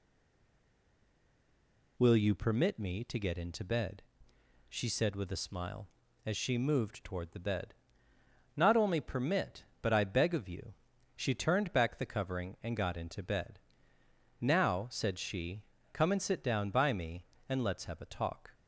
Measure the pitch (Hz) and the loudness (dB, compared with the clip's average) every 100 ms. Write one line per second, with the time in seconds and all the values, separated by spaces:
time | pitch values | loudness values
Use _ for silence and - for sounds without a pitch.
0 | _ _ _ _ _ _ _ _ _ _ | _ _ _ _ _ _ _ _ _ _
1 | _ _ _ _ _ _ _ _ _ _ | _ _ _ _ _ _ _ _ _ _
2 | 123 113 104 101 117 110 185 - 98 90 | 6 6 6 4 2 2 0 0 -4 -4
3 | 117 117 98 85 85 - 92 117 95 - | -4 -2 -2 -2 -6 -6 -4 -2 -2 -8
4 | - _ - _ _ _ _ - 117 - | -20 _ -20 _ _ _ _ -6 -4 0
5 | 110 98 92 95 - 92 90 101 101 _ | 0 0 -4 -4 -6 -6 -6 -8 -12 _
6 | _ _ - 104 - 120 135 147 107 - | _ _ -6 -4 -2 0 2 2 0 -6
7 | - 92 85 95 98 92 - - _ _ | -8 -6 -6 -6 -2 -2 -4 -16 _ _
8 | _ _ _ _ _ - 180 226 208 165 | _ _ _ _ _ 2 4 6 4 0
9 | - 131 131 190 - - - _ 113 110 | -2 -2 0 -2 -2 -10 -20 _ 2 4
10 | 98 117 170 165 92 87 - - _ _ | 4 4 4 0 -4 -10 -10 -18 _ _
11 | _ - - 120 - 190 190 - 117 - | _ -6 -2 0 2 2 2 2 2 0
12 | 131 110 95 90 90 104 - 110 92 85 | -4 -2 -2 -4 -6 -8 -4 0 -2 -2
13 | 82 - 90 101 85 - _ _ _ _ | -8 -8 -2 -2 -4 -12 _ _ _ _
14 | _ _ _ _ 120 175 147 92 120 - | _ _ _ _ 0 2 2 0 -2 -2
15 | 107 90 - 95 82 104 - _ _ - | -2 -2 -6 -4 -4 -8 -14 _ _ 0
16 | 165 196 - 185 131 107 101 113 143 101 | 2 2 0 -2 2 0 2 2 2 0
17 | 82 87 - _ - 131 110 90 - 82 | -4 -8 -12 _ -4 0 0 -2 -6 -8
18 | - - - - - _ | -10 -2 -4 -4 -18 _